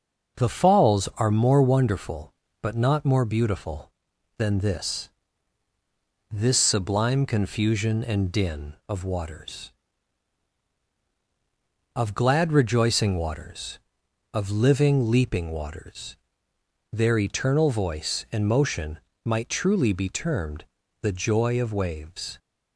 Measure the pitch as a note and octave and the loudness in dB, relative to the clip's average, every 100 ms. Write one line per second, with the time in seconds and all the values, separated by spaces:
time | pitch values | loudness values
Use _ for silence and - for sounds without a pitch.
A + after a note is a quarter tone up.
0 | _ _ _ - A#2+ - F3+ G3+ C3 G#2 | _ _ _ -2 -2 4 4 6 6 4
1 | - - A2 G#2+ A#2+ C#3 C3 C3+ B2 F#2 | -2 -2 0 2 4 4 4 4 2 0
2 | - D#2+ D#2 _ _ _ G#2 A#2 B2 D3 | -4 -10 -12 _ _ _ -6 0 0 2
3 | C#3+ C3 A2+ A2 A#2 F#2+ E2+ D#2 - _ | 2 2 2 0 0 -2 -6 -10 -12 _
4 | _ _ _ - G#2+ G2+ G#2 E2+ - - | _ _ _ -4 0 0 0 -2 -6 -8
5 | - _ _ _ _ _ _ _ _ _ | -12 _ _ _ _ _ _ _ _ _
6 | _ _ _ G2+ A#2 - - G#2 F#2 G2+ | _ _ _ -2 0 2 2 0 0 0
7 | A#2 C3+ C3+ G#2+ F#2+ - G#2+ A2 A2 A2 | 0 0 0 0 -2 0 0 0 0 -2
8 | A2+ G2+ F#2+ G#2 F#2 D2+ D2 - - G2 | -2 -2 0 0 -2 -4 -10 -14 -8 -6
9 | F#2+ F2+ D#2+ D#2 - - - _ _ _ | -4 -6 -6 -12 -16 -16 -18 _ _ _
10 | _ _ _ _ _ _ _ _ _ _ | _ _ _ _ _ _ _ _ _ _
11 | _ _ _ _ _ _ _ _ _ - | _ _ _ _ _ _ _ _ _ -4
12 | A2+ G2 B2 D3 E3+ D3 A2+ A#2+ A#2 - | -4 0 2 4 4 4 4 2 2 2
13 | G#2 F#2 E2+ F2 - - - - _ _ | 0 0 -4 -6 -12 -14 -14 -14 _ _
14 | _ _ _ A2 G2+ G#2 B2+ C3+ D3 C#3 | _ _ _ -6 -2 2 4 4 4 2
15 | A2+ B2 B2 F#2 E2 D#2+ D2+ E2 - - | 4 2 2 -2 -4 -6 -8 -12 -16 -18
16 | - - _ _ _ _ _ _ _ G#2+ | -18 -20 _ _ _ _ _ _ _ 0
17 | A2+ A2+ G2 - C3+ C#3+ D#3 G#2+ F#2 D#2 | 2 2 0 -2 0 2 2 2 -2 -4
18 | - - - A2 G#2 A#2+ D3 - D#2 D#2+ | -6 -8 -4 -2 2 2 2 -2 -6 -10
19 | _ _ A#2 A2+ A#2 - F#3 G3+ A#2 F#2 | _ _ -2 -2 -2 -2 0 2 2 0
20 | F#2+ - E3+ B2+ D#2 D2+ - _ _ _ | -2 -4 -4 -4 -4 -8 -14 _ _ _
21 | A2 F#2 - A2 A#2 A#2+ A#2+ G2+ F2+ D#2 | -4 -2 0 0 0 -2 -2 -2 -4 -6
22 | D#2 - - - _ _ _ | -14 -14 -14 -14 _ _ _